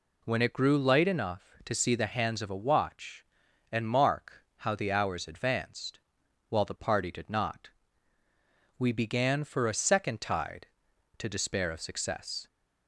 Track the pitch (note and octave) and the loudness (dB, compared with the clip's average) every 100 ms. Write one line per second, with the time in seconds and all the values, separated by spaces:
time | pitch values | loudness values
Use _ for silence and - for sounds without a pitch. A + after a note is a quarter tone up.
0 | _ _ - A2+ A#2+ - C3+ D3 C3 C3+ | _ _ -2 2 2 4 4 4 6 6
1 | F3 F3 F#2+ F#2 _ - - A#2+ - A#2 | 4 0 -2 -6 _ -20 -6 -2 2 2
2 | G#2+ B2 A2+ A2 G2+ F#2+ A2+ D3 E2 - | 0 0 -2 -2 -6 -4 2 2 0 -8
3 | - - _ _ _ _ _ A2+ A2+ B2+ | -18 -18 _ _ _ _ _ -4 0 4
4 | C3+ D#2+ - - _ _ A2+ G#2+ G2+ G2 | 4 2 -8 -20 _ _ -4 -2 0 2
5 | G2+ F2 - F2 B2+ A#2 - - - - | 0 -2 -8 -4 -2 -2 -6 -12 -14 -16
6 | _ _ _ _ _ A2 G2+ F#2+ - G#2 | _ _ _ _ _ 0 0 -2 0 0
7 | F2+ F2 D#2+ G#2+ F#2 - - _ _ _ | 0 -8 -4 -2 -2 -6 -20 _ _ _
8 | _ _ _ _ _ _ _ _ B2+ A2+ | _ _ _ _ _ _ _ _ 0 0
9 | A2 B2 B2+ C#3+ D3 C#3 A#2 G#2+ - G3 | 0 2 2 0 -2 0 0 0 2 2
10 | - A2+ - F2 - - - _ _ _ | 2 -6 -2 -2 -2 -10 -18 _ _ _
11 | _ _ A2+ G2 - G2+ F2+ D#2+ - - | _ _ -6 -4 -4 -2 -2 -4 -8 -6
12 | - - - - - _ _ _ | -6 -6 -8 -10 -12 _ _ _